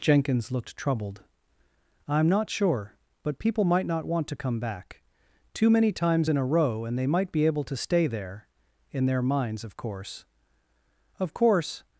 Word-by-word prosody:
Jenkins 135 -6 +3
looked 125 -2 -5
troubled. 105 -8 -3 0.9
"I'm 155 +2 +3
not 205 +4 +2
sure, 140 - 0 0.3
but 150 -2 -4
people 220 -2 +1
might 180 +1 +3
not 165 -2 -2
want 165 -3 -1
to 150 - -6
come 125 -6 -3
back. 110 -6 -8 0.5
Too 225 - +3
many 225 -1 +6
times 165 -3 +1
in 155 - +3
a 135 - +1
row 130 -6 +1
and 120 +2 -3
they 130 - 0
might 180 +6 +1
be 155 -1 +2
able 150 -2 +1
to 135 +1 -6
stay 170 +5 +2
there... 105 -5 -7 0.5
in 130 -1 0
their 130 -1 +1
minds 125 -5 -1
of 110 - -13
course." 100 -4 -9 0.9
"Of 185 -5 -3
course 215 -9 +2
145 Hz, 175 wpm, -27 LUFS, 120-170 Hz, 0.9 s, many